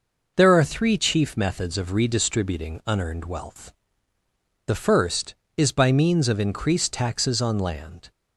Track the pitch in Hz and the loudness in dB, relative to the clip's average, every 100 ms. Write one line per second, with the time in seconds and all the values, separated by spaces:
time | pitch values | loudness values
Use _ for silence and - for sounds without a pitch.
0 | _ _ _ - 185 175 147 - 226 214 | _ _ _ 4 6 6 4 0 0 2
1 | - 160 147 - 98 - 90 92 87 98 | 0 0 0 0 -2 -2 -6 -4 -2 0
2 | 117 117 - 117 98 85 80 80 - 104 | 2 0 0 -2 -2 -4 -6 -8 -4 -2
3 | 85 82 82 85 80 - - _ _ _ | -2 -6 -8 -10 -10 -18 -20 _ _ _
4 | _ _ _ _ _ _ - 113 - 202 | _ _ _ _ _ _ -6 -2 2 2
5 | 87 - - - _ - 143 - 131 135 | 2 -4 -8 -18 _ -2 0 2 2 4
6 | 165 175 123 104 101 92 151 175 - - | 2 2 2 0 -2 -2 -2 -2 -2 -4
7 | 120 - - 113 120 107 92 76 80 85 | -4 -2 -4 -2 -2 -2 -2 -4 -12 -18
8 | - _ _ | -20 _ _